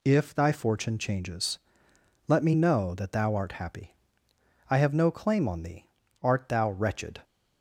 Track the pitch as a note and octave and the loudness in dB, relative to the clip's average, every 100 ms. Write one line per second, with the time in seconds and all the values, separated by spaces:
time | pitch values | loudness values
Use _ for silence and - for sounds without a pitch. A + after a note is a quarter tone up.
0 | C3+ C#3+ - - D3 D3 A#2 G#2+ - A2 | 6 4 2 0 2 2 -2 -2 -2 -4
1 | - G2 F2+ F2 - - _ _ _ _ | -4 -4 -6 -6 -8 -8 _ _ _ _
2 | _ _ - D3+ D#3 D#3 E3+ C3 F#2 F2+ | _ _ 0 2 4 2 4 2 0 -4
3 | G2 A2 G#2+ G#2+ G2 - F2 - - _ | -4 -2 0 -2 -4 -8 -10 -12 -18 _
4 | _ _ _ _ _ _ _ C3 C#3+ D3+ | _ _ _ _ _ _ _ 2 2 4
5 | E3 - - G#3+ B2+ E2+ E2+ E2+ _ _ | 2 2 -2 0 0 -4 -8 -14 _ _
6 | _ _ B2+ B2+ - A#2 A2 F#2+ G#2+ - | _ _ 0 0 0 0 0 0 -2 -2
7 | - - _ _ _ _ | -12 -14 _ _ _ _